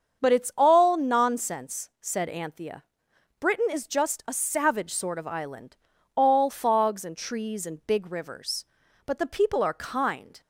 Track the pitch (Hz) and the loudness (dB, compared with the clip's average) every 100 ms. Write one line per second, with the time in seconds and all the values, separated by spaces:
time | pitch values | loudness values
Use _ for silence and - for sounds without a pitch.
0 | _ _ 262 247 - - 285 330 359 349 | _ _ 2 2 0 4 8 8 8 4
1 | 262 240 247 240 - 156 131 - - _ | 2 2 2 0 -4 -8 -10 -12 -12 _
2 | - 196 170 165 160 151 160 - _ _ | -6 -4 -4 -6 -10 -10 -12 -14 _ _
3 | _ _ _ _ 330 415 453 302 - 277 | _ _ _ _ -2 0 0 -2 -4 -2
4 | 311 - - 262 - 311 302 214 175 - | -2 -4 -8 -6 -4 0 0 0 -6 -6
5 | 180 170 160 165 143 127 123 _ _ _ | -6 -6 -6 -8 -8 -10 -16 _ _ _
6 | _ - 269 269 277 - 240 220 220 202 | _ 2 4 4 2 -2 0 2 2 -2
7 | 180 165 - 233 220 214 175 156 - 214 | -10 -10 -8 -6 -6 -6 -8 -10 -2 -2
8 | 180 170 143 - - - - _ _ _ | -2 -10 -8 -12 -8 -8 -10 _ _ _
9 | - 277 311 - 427 403 175 - - 254 | -8 -4 -4 0 0 2 0 -2 -6 -2
10 | 262 139 87 - | -2 -4 -14 -20